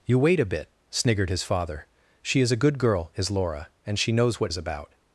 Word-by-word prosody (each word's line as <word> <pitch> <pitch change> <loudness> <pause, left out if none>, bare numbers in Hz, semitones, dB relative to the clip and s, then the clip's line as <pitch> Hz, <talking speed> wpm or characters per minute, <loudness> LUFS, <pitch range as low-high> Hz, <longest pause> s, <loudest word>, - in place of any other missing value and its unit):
"You 125 +2 +4
wait 160 +7 +5
a - - +4
bit!" - - -6 0.2
sniggered 105 -6 +1
his 90 -3 -1
father. 90 -6 -4 0.3
"She 135 - +2
is 125 -1 +3
a - - +4
good 145 +5 +3
girl, 105 -10 +1
is 95 0 -2
Laura, 85 -7 -3 0.2
and 105 0 -4
she 115 - +2
knows 120 -1 +2
what 85 - -2
is 85 - -4
about. 80 -4 -8
100 Hz, 235 wpm, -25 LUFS, 85-120 Hz, 0.3 s, wait